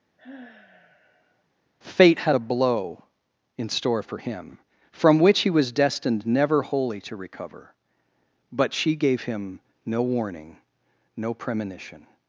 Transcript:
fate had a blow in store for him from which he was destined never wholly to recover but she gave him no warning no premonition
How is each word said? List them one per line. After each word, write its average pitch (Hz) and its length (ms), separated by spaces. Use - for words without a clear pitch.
fate 175 380
had 147 180
a 131 60
blow 117 680
in 113 120
store 117 320
for 98 180
him 87 400
from 156 280
which 190 220
he 202 100
was 143 220
destined 123 520
never 139 380
wholly 123 380
to - 160
recover 85 580
but 127 220
she 160 220
gave 139 280
him 101 360
no 113 160
warning 104 560
no 113 180
premonition 101 720